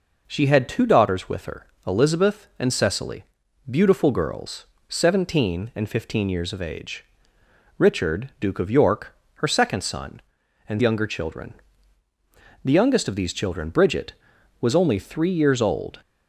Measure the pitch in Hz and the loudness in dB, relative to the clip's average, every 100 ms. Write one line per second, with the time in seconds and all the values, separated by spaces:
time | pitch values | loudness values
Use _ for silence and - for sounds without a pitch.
0 | _ _ _ - 139 143 123 - 247 147 | _ _ _ -2 4 4 2 -2 4 4
1 | 104 92 - 95 - - _ _ - 95 | 4 0 -4 -8 -8 -16 _ _ -4 2
2 | 147 165 196 202 _ _ 123 - 107 - | 2 2 0 -2 _ _ -4 0 0 -2
3 | 64 95 - _ _ _ - 135 202 185 | -8 -12 -16 _ _ _ -6 2 2 4
4 | 160 95 71 - - - _ _ _ - | 2 2 -4 -6 -12 -16 _ _ _ 0
5 | 165 196 180 160 104 85 110 - 107 120 | 2 2 0 0 0 -2 -8 -6 -4 -4
6 | - 110 98 90 87 95 82 - - - | -2 -2 0 -2 -4 -6 -8 -8 -12 -14
7 | _ _ _ _ _ _ _ _ 190 - | _ _ _ _ _ _ _ _ 2 2
8 | 82 85 131 _ 101 92 95 131 101 104 | -2 -2 -6 _ -4 -2 0 4 4 2
9 | - _ _ _ 151 - 240 101 - 69 | -6 _ _ _ -4 0 0 -2 -6 -10
10 | 67 - _ _ _ _ - 107 117 110 | -12 -16 _ _ _ _ -8 0 0 0
11 | 107 - 80 - - - _ _ _ _ | -4 -4 -8 -8 -16 -18 _ _ _ _
12 | _ _ _ _ - _ 131 156 254 262 | _ _ _ _ -20 _ 2 4 4 2
13 | - 98 90 - 98 85 80 151 185 69 | 0 -4 -4 -4 -6 -4 -2 2 2 2
14 | - _ _ _ _ _ 120 147 180 101 | -8 _ _ _ _ _ 0 2 2 0
15 | - - 170 175 147 123 104 62 50 - | -4 -4 -2 2 2 2 0 -2 -6 -14
16 | _ _ | _ _